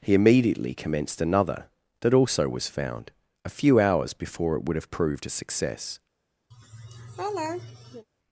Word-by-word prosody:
He 105 - 0
immediately 105 - +5
commenced 75 +3 -5
another. 95 +3 0 0.3
That 120 +2 +2
also 130 - +4
was 60 -1 -4
found, 65 -4 -7 0.3
a - - -7
few 140 -5 +5
hours 100 -3 +2
before 85 -2 -4
it - - -5
would 85 - -3
have 80 - -6
proved 75 -2 -3
a - - -12
success. - - -5
85 Hz, 130 wpm, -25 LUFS, 75-110 Hz, 0.3 s, immediately